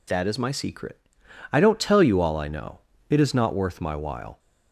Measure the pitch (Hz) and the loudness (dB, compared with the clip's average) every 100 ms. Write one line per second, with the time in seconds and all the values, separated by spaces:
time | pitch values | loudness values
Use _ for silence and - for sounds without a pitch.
0 | - 90 92 113 123 143 - - - - | -4 -2 -2 -2 -4 -4 -8 -8 -14 -14
1 | _ _ _ - - 135 214 202 - 208 | _ _ _ -20 -2 4 4 2 2 4
2 | 156 95 82 78 76 76 55 - _ _ | 6 4 2 -2 -6 -8 -10 -16 _ _
3 | _ 147 143 127 117 95 92 - 80 76 | _ 2 2 2 0 0 -4 -4 -6 -6
4 | 73 60 52 - _ _ _ | -8 -10 -12 -18 _ _ _